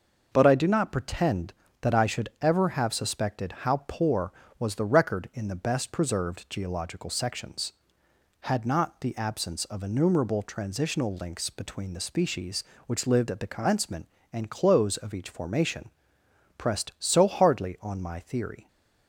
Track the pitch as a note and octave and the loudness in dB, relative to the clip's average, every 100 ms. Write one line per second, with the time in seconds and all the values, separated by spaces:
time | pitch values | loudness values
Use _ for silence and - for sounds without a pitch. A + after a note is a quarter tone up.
0 | _ _ _ C3 C#3 C3+ E3 G#3+ F#3+ C3 | _ _ _ 6 8 8 4 2 0 -4
1 | - - E3+ F#2+ E2+ _ _ _ B2 A2+ | -6 0 0 0 -4 _ _ _ 2 4
2 | A2 - A2 _ D3+ F3 F#3 - A#2 - | 4 2 -6 _ 2 4 2 2 0 0
3 | A2 - G#2 - F#2 - B2 C#3+ - - | -4 -2 -4 -2 -8 -4 -2 -2 -2 0
4 | E3 G#2+ F2 - - _ A#2 - G#2 D3 | 2 2 -2 -8 -20 _ -4 -2 4 4
5 | D#3+ G2 F#2 - G#2 F#2 A#2 B2+ - - | 4 -4 -6 -8 -6 -4 -2 -2 -2 -2
6 | D3+ G2+ F2 - - - F#2 F2+ E2 - | 0 0 -2 -6 -8 -6 -4 -4 -6 -10
7 | - - B2 - - - - _ _ _ | -8 -4 -4 -6 -12 -10 -10 _ _ _
8 | _ _ _ _ - B2+ A#2 D3+ E3+ _ | _ _ _ _ -2 -2 2 0 0 _
9 | B2 A2+ A2 - - E2 - G#2 G2 A#2 | -6 -2 -4 -4 -8 -6 -8 -6 -4 2
10 | F3 E3+ A2 G#2+ - - G2+ G2 D#3 E3+ | 4 4 2 -2 -2 -6 -6 -4 -2 0
11 | A#2 F2+ F2 E2 - - G2+ - F#2+ F2 | -2 -4 -8 -8 -10 -8 -10 -8 -8 -8
12 | - - F3 - F2+ F#2 - - - A#2 | -4 -2 -2 -4 -6 -8 -10 -18 -6 -2
13 | B2+ B2 A#2 F#2+ - - A#2 G#3 - F2 | 4 2 2 -4 -8 -2 0 0 -2 -8
14 | - _ _ A#2 A2 - F#3 E3 G#2 - | -10 _ _ -8 -8 2 4 6 4 -2
15 | G#2+ G#2 - - F2 A#2+ E3 - - _ | -6 -10 -10 -10 -4 0 0 -2 -14 _
16 | _ _ _ _ _ - B2 G#2+ - _ | _ _ _ _ _ -2 -2 0 -6 _
17 | - E3 G3 - F3+ B2+ F#2 - G#2 G2 | 2 4 4 6 4 4 -4 -6 -8 -6
18 | F2 E2+ - B2+ G2 - - _ _ _ | -6 -8 -6 -6 -6 -10 -20 _ _ _